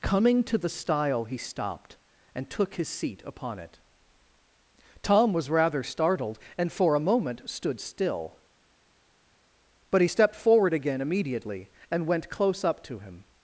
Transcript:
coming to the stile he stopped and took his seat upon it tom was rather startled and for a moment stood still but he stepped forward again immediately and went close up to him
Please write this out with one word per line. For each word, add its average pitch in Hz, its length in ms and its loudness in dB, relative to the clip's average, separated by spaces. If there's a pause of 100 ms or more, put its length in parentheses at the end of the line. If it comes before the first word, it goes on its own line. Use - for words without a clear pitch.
coming 233 440 4
to 233 120 -2
the 165 120 -2
stile 147 560 0
he 120 120 -8
stopped - 600 -8 (360)
and 135 160 -8
took - 260 -4
his 160 140 -4
seat - 360 -8
upon 120 340 -8
it 82 200 -16 (1200)
tom 208 280 4
was 160 180 -2
rather 160 340 2
startled 147 560 -2 (180)
and 175 140 -2
for 165 240 4
a 151 140 0
moment 165 400 -2
stood 135 300 -4
still 92 600 -6 (1500)
but 190 120 4
he 180 60 4
stepped 208 300 2
forward 214 380 6
again 135 280 0
immediately 127 680 -4 (200)
and 170 160 -2
went 165 220 -2
close 190 360 -2
up 165 200 -2
to 117 140 -10
him 95 260 -16 (180)